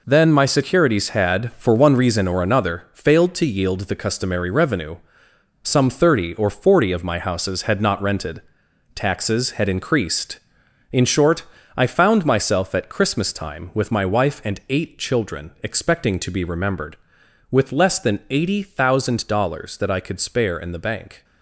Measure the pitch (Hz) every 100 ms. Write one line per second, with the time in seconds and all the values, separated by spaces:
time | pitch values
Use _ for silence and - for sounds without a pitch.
0 | - 147 160 147 139 - - 185 147 104
1 | - 110 90 95 120 - - 113 147 127
2 | 127 107 92 92 90 127 90 85 - _
3 | 151 156 180 180 160 98 95 92 95 98
4 | 101 - 95 90 90 117 165 98 76 85
5 | _ _ _ _ _ _ - 151 131 -
6 | 190 131 85 85 104 - 190 190 101 87
7 | 90 85 95 85 - 92 - 101 107 98
8 | 101 98 87 80 _ _ _ _ _ -
9 | 98 92 - 113 123 - 98 92 - 139
10 | 87 - - - _ _ _ _ _ 127
11 | 127 - 147 165 - - _ - 123 -
12 | 185 220 156 110 - 95 95 92 - -
13 | 98 - 98 - 78 76 87 107 - 110
14 | 95 110 139 - 107 98 - 139 165 -
15 | - 123 107 71 78 _ 110 - - 165
16 | 113 90 - 92 85 85 98 87 76 -
17 | _ _ _ _ _ 127 131 139 185 -
18 | 120 101 _ 139 175 202 196 - 131 135
19 | 127 117 - 104 92 80 78 - 98 92
20 | - 90 - 123 107 85 87 85 107 104
21 | 85 - _ _